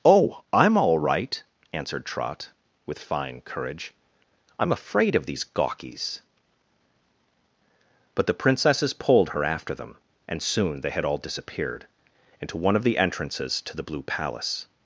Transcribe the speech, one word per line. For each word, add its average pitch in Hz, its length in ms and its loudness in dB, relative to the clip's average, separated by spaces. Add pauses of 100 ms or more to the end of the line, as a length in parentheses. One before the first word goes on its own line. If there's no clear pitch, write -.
"Oh, 180 480 6
I'm 202 260 6
all 101 200 4
right," 73 460 0 (300)
answered 71 320 -6
Trot, - 440 -6 (360)
with - 120 -8
fine 65 440 -6
courage; 69 520 -10 (640)
"I'm 175 140 0
afraid 202 440 0
of 87 100 0
these 69 180 -6
gawkies." - 800 -6 (1900)
But 123 120 2
the 135 60 0
princesses 135 600 2
pulled 104 360 4
her 73 140 -2
after 78 320 -4
them 57 220 -14 (300)
and 92 140 -6
soon 80 400 -2
they 76 100 -2
had 80 140 -2
all 73 120 0
disappeared - 680 -8 (540)
into - 180 -8
one 95 180 4
of 107 80 2
the 120 140 2
entrances 80 640 -2
to - 140 -14
the 78 80 -8
Blue 76 180 -8
Palace. - 640 -8 (200)